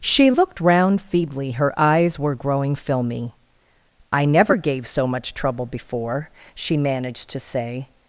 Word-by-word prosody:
She 275 -2 +6
looked 355 - +1
round 180 +3 +4
feebly; 150 -8 -3
her 140 +4 -1
eyes 160 +2 +4
were 145 0 -1
growing 140 +2 -2
filmy. 120 -4 -4 0.8
"I 140 0 +3
never 160 +9 +5
gave 135 - -3
so 135 -3 0
much 125 -1 -3
trouble 125 -3 -3
before," 120 +4 -6 0.3
she 160 - -1
managed 130 -4 -3
to 135 - -4
say. 125 +1 -5
140 Hz, 150 wpm, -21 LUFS, 125-165 Hz, 0.8 s, She